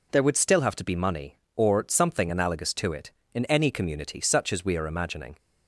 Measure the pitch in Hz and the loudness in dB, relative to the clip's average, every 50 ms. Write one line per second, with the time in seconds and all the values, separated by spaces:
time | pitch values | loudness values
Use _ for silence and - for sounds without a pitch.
0 | _ _ - 143 135 143 139 - - - 190 175 135 113 - - 92 - 90 87 | _ _ 2 4 4 4 2 2 2 4 4 4 4 0 -2 -2 -4 -4 -2 0
1 | 92 95 87 76 71 69 _ _ _ _ _ - 113 107 101 107 107 - - - | 0 -2 -2 -2 -8 -12 _ _ _ _ _ 2 4 4 4 2 0 0 2 2
2 | 175 175 - - 95 85 85 90 87 90 85 78 90 - - - - 92 78 71 | 2 2 2 -2 -2 0 0 0 0 0 -2 -2 -4 -6 -4 -2 -4 -4 -4 -6
3 | - - _ _ _ _ _ 120 123 - 151 151 160 139 - - 95 82 76 76 | -12 -16 _ _ _ _ _ -6 0 0 2 2 2 0 0 0 -4 -4 -4 -6
4 | 76 - - - - - - 147 - - 107 87 80 98 87 82 78 78 78 87 | -8 -10 -10 -6 -2 0 0 0 0 0 -6 -2 -2 -2 -2 0 -2 -4 -4 -4
5 | 87 82 - 78 69 62 - _ _ _ _ _ _ | -4 -6 -6 -10 -12 -14 -16 _ _ _ _ _ _